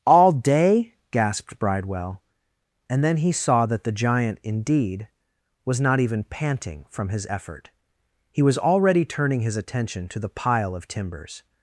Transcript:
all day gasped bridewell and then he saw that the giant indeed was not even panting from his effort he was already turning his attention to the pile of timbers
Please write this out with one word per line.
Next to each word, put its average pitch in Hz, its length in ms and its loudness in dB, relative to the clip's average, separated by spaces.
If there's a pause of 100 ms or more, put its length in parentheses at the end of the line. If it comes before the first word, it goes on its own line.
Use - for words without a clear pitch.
all 175 260 8
day 170 640 2 (160)
gasped - 480 -2
bridewell 95 600 -4 (680)
and 135 140 0
then 160 140 2
he 170 140 0
saw 123 360 2
that 110 160 -2
the 117 80 -2
giant 117 520 0
indeed 110 640 -2 (580)
was 127 140 -2
not 131 200 2
even 113 240 0
panting 110 640 -6
from 95 200 -6
his 101 180 -6
effort 90 440 -10 (600)
he 143 120 0
was 139 140 4
already 180 480 2
turning 135 360 -2
his 110 160 -2
attention 107 520 -6
to - 100 -10
the 104 100 -6
pile 110 460 -2
of 87 120 -10
timbers 85 560 -10 (200)